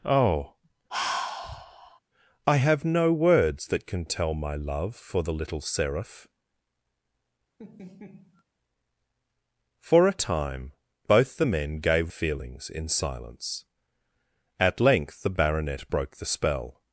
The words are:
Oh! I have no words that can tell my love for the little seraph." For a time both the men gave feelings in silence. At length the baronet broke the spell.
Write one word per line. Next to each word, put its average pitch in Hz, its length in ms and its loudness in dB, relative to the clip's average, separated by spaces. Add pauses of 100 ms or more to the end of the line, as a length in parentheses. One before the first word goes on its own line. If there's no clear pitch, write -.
Oh! 101 500 2 (1900)
I 147 120 4
have 143 260 2
no 165 300 2
words 151 540 4
that - 200 -4
can 90 180 -4
tell 80 280 -2
my 76 240 -4
love 73 400 -6
for - 260 -2
the 80 100 -2
little 78 280 -6
seraph." - 680 -4 (3500)
For 170 280 6
a 196 60 2
time 67 600 -4 (340)
both 113 300 4
the 160 80 2
men 78 360 0
gave 82 340 0
feelings 71 600 -6
in 82 200 -8
silence. 60 760 -6 (920)
At 92 220 2
length 113 400 2
the - 80 -2
baronet 76 600 -2
broke 71 280 -4
the - 80 -12
spell. 65 560 -4 (120)